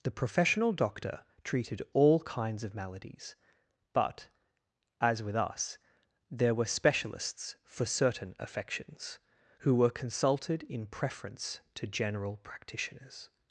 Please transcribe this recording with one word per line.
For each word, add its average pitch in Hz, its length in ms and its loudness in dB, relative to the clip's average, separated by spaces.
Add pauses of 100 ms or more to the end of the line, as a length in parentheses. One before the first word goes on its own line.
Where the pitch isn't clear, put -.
The - 80 -2
professional 190 600 2
doctor - 480 -2 (220)
treated 117 400 -2 (100)
all 151 280 8
kinds 113 420 -4
of 101 100 -8
maladies, 95 640 -10 (580)
but, - 360 0 (720)
as 117 220 4
with 104 140 -4
us, - 420 -2 (540)
there 120 240 4
were 117 100 2
specialists - 960 -2
for - 220 -4
certain 117 540 0
affections, - 800 -10 (400)
who 135 160 4
were 120 160 6
consulted 139 720 0
in 113 240 -6
preference - 720 -6 (160)
to - 100 -6
general 104 520 -2
practitioners. - 920 -10 (220)